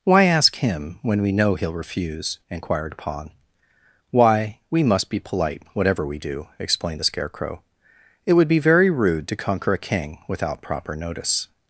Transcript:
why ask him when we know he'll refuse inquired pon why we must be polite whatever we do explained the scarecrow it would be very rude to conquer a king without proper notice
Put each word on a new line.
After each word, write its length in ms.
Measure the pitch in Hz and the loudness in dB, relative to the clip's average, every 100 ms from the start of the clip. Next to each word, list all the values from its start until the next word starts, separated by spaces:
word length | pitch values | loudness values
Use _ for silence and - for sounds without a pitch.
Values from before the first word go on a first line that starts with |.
why 200 | - 190 | 6 6
ask 320 | 185 165 - | 6 4 2
him 420 | - 123 80 76 92 | 0 -2 -2 -6 -8
when 180 | 120 104 | -2 0
we 100 | 101 | 2
know 220 | 98 107 | 2 2
he'll 220 | 90 87 | 2 -4
refuse 640 | 85 80 - 85 78 - - _ | -6 -8 -6 -6 -6 -8 -10 _
inquired 480 | 87 - 80 78 - | -12 -4 -4 -4 -8
pon 320 | - 73 76 _ _ _ _ _ _ _ _ | -10 -10 -14 _ _ _ _ _ _ _ _
why 480 | 123 117 107 107 - _ | 4 6 4 -2 -10 _
we 100 | 165 | 0
must 300 | 143 95 - | 2 2 0
be 80 | 101 | -8
polite 420 | - 98 78 - - | -4 -2 -2 -4 -8
whatever 340 | 104 95 92 73 | 0 0 0 -4
we 100 | 76 | -6
do 300 | 76 71 73 _ | -8 -10 -12 _
explained 440 | - - 87 80 | -6 -4 -4 -4
the 60 | |
scarecrow 580 | 80 - 73 - 76 - _ _ _ _ _ _ | -6 -4 -8 -6 -8 -8 _ _ _ _ _ _
it 100 | - | 2
would 120 | 175 156 | 4 4
be 140 | 165 | 4
very 300 | 151 170 190 | 4 6 4
rude 360 | 147 98 80 73 | 4 2 2 -4
to 100 | 104 | -6
conquer 360 | - 95 - | -2 -2 0
a 60 | 98 | -2
king 440 | - 98 73 - - | -2 -4 -4 -12 -8
without 340 | 95 82 - | -6 -4 -6
proper 360 | - 76 - 76 | -6 -8 -6 -8
notice 520 | 85 - - - - _ | -8 -6 -6 -6 -6 _